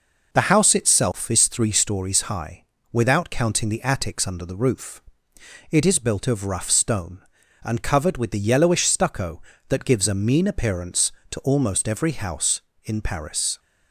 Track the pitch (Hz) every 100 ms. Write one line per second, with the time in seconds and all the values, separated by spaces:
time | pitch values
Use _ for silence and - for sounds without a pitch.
0 | _ _ _ 139 - 202 202 202 - -
1 | 101 - - 113 - - 110 104 - 98
2 | 92 98 - 98 78 85 _ _ _ 120
3 | 117 151 170 - 117 - 110 110 127 139
4 | 110 - - 90 87 92 131 107 - -
5 | - _ _ _ - - - 156 175 185
6 | 117 98 - 110 98 90 - - - 107
7 | 87 90 _ _ _ _ - 113 - 143
8 | 170 135 113 107 101 127 170 175 - -
9 | 180 - 90 80 - _ _ 135 - 120
10 | 107 98 107 143 196 - 117 90 90 -
11 | - - _ - - 139 117 90 - 107
12 | 160 139 98 78 - - _ _ - 107
13 | - 87 76 - - - _ _ _